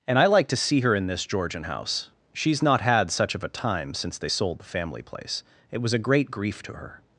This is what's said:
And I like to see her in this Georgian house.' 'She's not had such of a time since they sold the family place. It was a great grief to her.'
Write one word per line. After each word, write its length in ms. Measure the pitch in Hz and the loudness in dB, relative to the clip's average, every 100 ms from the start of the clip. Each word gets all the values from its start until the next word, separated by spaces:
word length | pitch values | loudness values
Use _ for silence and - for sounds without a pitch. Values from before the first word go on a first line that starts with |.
| - | 4
And 100 | 127 | 4
I 60 | |
like 220 | 185 202 147 | 6 6 4
to 60 | |
see 260 | 131 - 143 | -2 2 2
her 140 | 123 | 4
in 120 | 101 92 | 2 0
this 180 | 90 | -4
Georgian 400 | - 101 85 87 | -2 -2 -2 -6
house.' 480 | 82 62 - - - _ _ | -8 -8 -6 -8 -8 _ _
'She's 300 | - 156 147 | -4 -2 2
not 180 | 151 127 | 4 4
had 300 | 117 117 90 | 4 4 2
such 240 | - 104 | 0 0
of 80 | 101 | -2
a 60 | 85 | -6
time 440 | - 117 90 69 | -4 -2 -2 -4
since 240 | - 87 - | -6 -8 -6
they 120 | 76 | -4
sold 320 | - 95 80 | -2 -2 -4
the 60 | |
family 380 | - 92 82 62 | -6 -6 -6 -8
place. 400 | - - - - _ _ _ | -12 -14 -8 -10 _ _ _
It 80 | 117 | -4
was 140 | 117 | 0
a 60 | 117 | 0
great 320 | 110 139 127 | 4 2 2
grief 320 | 98 104 104 | -2 -4 -4
to 100 | - | -12
her.' 280 | - - - _ | -12 -14 -16 _